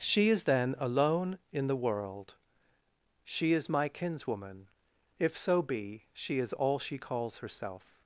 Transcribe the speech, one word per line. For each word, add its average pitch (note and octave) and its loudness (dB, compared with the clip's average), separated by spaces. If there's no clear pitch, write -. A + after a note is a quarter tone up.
"She G#3 4
is G#3+ 2
then C3 4
alone D3+ 2
in C#3 -2
the C3+ 2
world. G#2 -2
She E3 0
is D#3+ 0
my D3 2
kinswoman, G2+ -6
if D#3+ 0
so F3 2
be A2 -6
she - -2
is A#2+ -2
all C#3 0
she C#3 -6
calls A#2+ -4
herself. G2+ -10